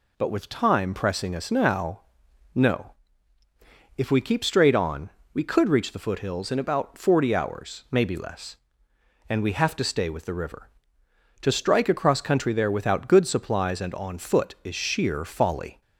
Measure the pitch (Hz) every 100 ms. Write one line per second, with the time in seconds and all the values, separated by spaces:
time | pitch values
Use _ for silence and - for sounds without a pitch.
0 | _ _ - 104 - - 233 135 92 95
1 | 107 - 95 87 - 247 180 95 82 101
2 | _ _ _ _ _ 127 131 90 - _
3 | _ _ _ _ _ _ _ - _ -
4 | 131 135 - 240 - - 151 123 85 71
5 | 90 _ _ - - - 247 135 - -
6 | 113 95 98 87 98 135 135 139 - -
7 | - 170 135 98 67 50 - - _ 123
8 | 104 87 - - - - _ _ _ _
9 | _ _ _ 110 107 101 160 - 127 -
10 | 85 80 - 87 80 - - _ _ _
11 | _ _ _ _ - - - 202 233 170
12 | 156 135 - 139 120 113 107 101 107 98
13 | - 190 175 123 - 104 92 92 92 -
14 | 95 87 - 160 - - - 85 - -
15 | 127 76 82 - 104 80 - - _